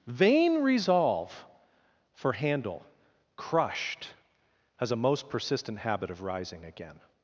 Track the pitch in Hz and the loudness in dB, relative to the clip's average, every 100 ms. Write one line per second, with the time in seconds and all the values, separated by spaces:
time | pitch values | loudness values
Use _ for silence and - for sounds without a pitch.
0 | - 123 190 294 339 320 269 254 185 180 | -12 4 6 6 4 4 2 2 4 4
1 | 147 90 87 - - _ _ _ _ _ | 4 0 -4 -14 -20 _ _ _ _ _
2 | _ - 139 113 147 143 107 85 - _ | _ -4 -2 0 0 0 -4 -8 -14 _
3 | _ _ _ - - 165 131 - - - | _ _ _ -16 -2 0 0 -4 -8 -10
4 | - - _ _ _ _ _ _ 117 117 | -14 -20 _ _ _ _ _ _ -2 2
5 | 131 143 - 117 - 135 - 104 113 101 | 2 2 -2 -6 -2 -4 -4 -6 -4 -2
6 | 92 87 95 92 92 85 82 - 82 76 | -4 -6 -6 -6 -8 -12 -16 -16 -18 -18
7 | _ _ | _ _